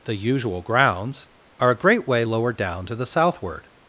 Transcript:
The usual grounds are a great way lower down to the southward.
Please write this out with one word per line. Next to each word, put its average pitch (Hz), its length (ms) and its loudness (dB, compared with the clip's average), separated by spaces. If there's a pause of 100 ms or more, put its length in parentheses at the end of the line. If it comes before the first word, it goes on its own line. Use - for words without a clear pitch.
The 113 100 -4
usual 104 480 -2
grounds 117 640 0 (320)
are 123 100 4
a 120 80 2
great 202 300 2
way 120 180 2
lower 113 300 0
down 90 320 -4
to 113 100 -8
the 120 100 -6
southward. 160 600 -2 (200)